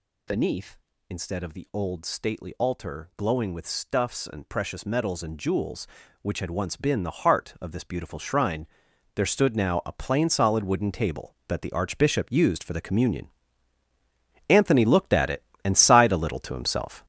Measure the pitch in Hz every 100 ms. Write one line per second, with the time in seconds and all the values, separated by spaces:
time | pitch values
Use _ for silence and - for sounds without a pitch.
0 | _ _ _ 101 190 92 - - _ _
1 | _ 90 - 92 85 87 - 104 98 90
2 | - - 113 110 92 - 127 127 92 73
3 | 82 - 104 127 104 85 - - - 131
4 | 123 - - - - 110 101 90 98 117
5 | 110 87 82 78 151 180 85 - - -
6 | - _ 101 101 90 87 92 - 139 127
7 | 87 - 170 120 - - 85 82 - 87
8 | 82 76 - 143 117 78 76 _ _ _
9 | _ - 95 - 135 110 95 87 - -
10 | - 135 160 - 113 110 98 95 101 -
11 | 101 73 - _ - 80 - - 92 -
12 | 147 - - 135 147 80 - 82 - 101
13 | 123 73 - _ _ _ _ _ _ _
14 | _ _ _ _ - 196 - 135 110 175
15 | - 90 69 71 _ _ 95 92 - 120
16 | 120 90 78 65 - 65 - - - -